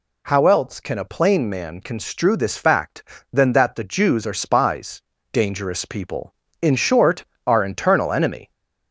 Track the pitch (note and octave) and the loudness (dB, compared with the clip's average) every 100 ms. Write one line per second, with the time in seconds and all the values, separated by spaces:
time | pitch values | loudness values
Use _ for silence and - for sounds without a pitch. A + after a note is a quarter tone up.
0 | _ _ - C#3+ D#3+ G3 C3 - - A2+ | _ _ 0 4 4 4 0 -10 -8 -6
1 | F#2+ - F3 F#3+ A2+ F#2+ E2 F2 - A2+ | -6 0 2 2 0 -4 -8 -12 -10 -10
2 | - - F3 G#3+ A2 - D#3+ A#2 D2+ - | -8 0 0 2 -2 0 2 2 -2 -18
3 | _ - _ B2 C3 B2 B2 - G#2 - | _ -20 _ 2 4 4 2 -2 -8 0
4 | G3+ A#2 G#2 G2 - B2 B2+ C#2+ - - | 0 0 -4 -8 0 2 2 -2 -10 -18
5 | _ _ _ B2 G#2 F#2+ F#2+ F2 - G#2 | _ _ _ -2 -2 -4 -6 -8 -8 -8
6 | F#2 C#2 - _ _ _ E3 B2+ - B3 | -6 -8 -10 _ _ _ 0 0 2 2
7 | E3 F3+ - _ - A2+ G2 G2 F#3 F3+ | 2 0 -12 _ 0 0 0 -2 0 2
8 | E2 G#2+ D#3 B1+ - _ _ _ _ | 0 -2 -2 -4 -16 _ _ _ _